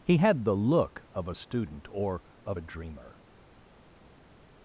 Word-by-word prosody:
He 175 -2 +7
had 165 - +5
the 110 - +4
look 120 - +2
of - - -6
a - - -6
student 85 - -6
or 100 -4 -3 0.2
of 85 - -5
a 85 - -7
dreamer. 80 -2 -14
100 Hz, 140 wpm, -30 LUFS, 80-125 Hz, 0.2 s, He